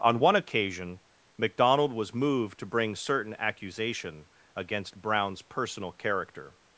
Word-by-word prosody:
On 115 0 +5
one 200 - +8
occasion 95 - -1 0.4
Macdonald 135 +2 +4
was 110 0 -5
moved 120 -8 0
to - - -8
bring 110 0 0
certain 110 -1 -1
accusation 105 -6 -4 0.3
against 100 -2 -6
Brown's 100 -4 0
personal - - -5
character. - - -4
110 Hz, 125 wpm, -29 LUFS, 95-120 Hz, 0.4 s, one